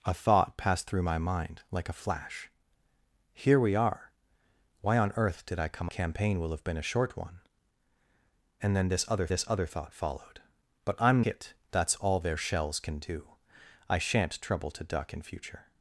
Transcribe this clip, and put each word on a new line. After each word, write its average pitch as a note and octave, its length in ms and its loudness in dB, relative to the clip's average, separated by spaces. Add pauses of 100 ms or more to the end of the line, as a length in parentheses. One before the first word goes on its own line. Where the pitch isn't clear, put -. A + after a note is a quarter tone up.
A F#2 120 0
thought G2 420 4
passed - 320 0
through F#2 140 0
my E2 160 2
mind E2 500 -4
like F2+ 180 -4
a - 60 -6
flash: - 560 -6 (840)
"Here C#3 240 6
we G#2+ 160 4
are! A2 360 0 (680)
Why A2 160 4
on G#2 180 4
earth G#2+ 300 0
did E2+ 140 -4
I D#2+ 160 -2
come F2 160 -4
campaign F#2 540 0
will E2 100 -2
have D#2+ 140 -6
been E2 140 -2
a - 140 -6
short B2 240 0
one!" E2+ 260 -12 (1200)
And G2+ 160 2
then F#2+ 120 4
this F2+ 200 0
other G2 200 0
this - 200 -2
other F#2+ 200 0
thought - 260 -8
followed: - 480 -8 (460)
"But F#2+ 120 -2
I'm B2 260 6
hit! - 300 -6 (160)
That's E2+ 240 0
all F#2+ 240 0
their E2+ 180 -2
shells D2+ 420 -2
can D2+ 200 -6
do! D2+ 300 -10 (600)
I F2+ 80 2
shan't - 460 0
trouble D#2+ 260 -4
to - 140 -10
duck D2 280 -6
in D2+ 120 -10
future." - 460 -16 (120)